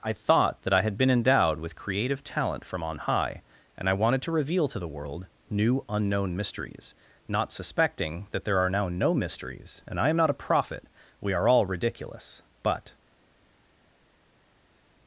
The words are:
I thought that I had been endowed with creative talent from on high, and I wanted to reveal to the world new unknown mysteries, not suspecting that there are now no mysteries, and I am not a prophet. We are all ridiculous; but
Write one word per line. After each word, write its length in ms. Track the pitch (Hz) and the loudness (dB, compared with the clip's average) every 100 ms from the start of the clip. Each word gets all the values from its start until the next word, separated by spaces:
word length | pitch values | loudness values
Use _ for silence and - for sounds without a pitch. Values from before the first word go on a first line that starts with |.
I 100 | 110 | -4
thought 500 | 110 - 160 110 - | -2 2 4 4 0
that 100 | - | 2
I 80 | 95 | 4
had 160 | 107 104 | 4 2
been 140 | 131 | 4
endowed 480 | 123 117 131 85 78 | 4 4 4 4 2
with 160 | 82 | -4
creative 480 | - - 98 123 135 | -8 -4 -2 -2 -4
talent 420 | - - 117 69 | -4 -2 -2 -2
from 160 | - 90 | -6 -6
on 160 | 80 78 | -4 -4
high, 440 | - 120 67 - _ - _ - | 0 0 0 -4 _ -20 _ -4
and 100 | 92 | 0
I 60 | |
wanted 300 | 95 113 127 | 2 2 2
to 80 | 170 | 0
reveal 360 | 160 143 180 143 | -2 0 0 0
to 100 | - | -2
the 80 | 85 | -6
world 400 | 71 73 80 92 _ _ | -6 -8 -8 -10 _ _
new 380 | 101 110 131 - | 2 2 2 -2
unknown 480 | 104 101 101 98 | -2 0 0 0
mysteries, 600 | 90 101 - 73 - - - _ _ - | -2 -4 -6 -10 -8 -12 -12 _ _ -4
not 240 | 104 110 | -2 -2
suspecting 760 | - 92 - 160 - 78 85 101 | -2 -2 0 -2 0 -4 -4 -6
that 120 | 98 | -6
there 140 | - 95 | 0 2
are 120 | 92 | 2
now 200 | 98 95 | 0 0
no 240 | 87 135 | 0 0
mysteries, 680 | 170 87 - 65 65 - - - | 0 -2 -6 -10 -12 -14 -16 -8
and 120 | 87 | -2
I 100 | 120 | 0
am 80 | 165 | 2
not 140 | 160 | 0
a 80 | - | -2
prophet. 460 | - 156 - - - _ - _ | 0 0 0 -10 -14 _ -20 _
We 140 | 101 | -2
are 140 | 90 104 | 2 4
all 200 | 123 95 | 4 4
ridiculous; 760 | 90 117 - - - - - _ _ | 0 -2 -4 -12 -12 -14 -16 _ _
but 300 | 107 85 - - _ _ _ _ _ _ _ _ _ _ _ _ _ _ _ _ _ _ _ _ | -2 -2 -6 -20 _ _ _ _ _ _ _ _ _ _ _ _ _ _ _ _ _ _ _ _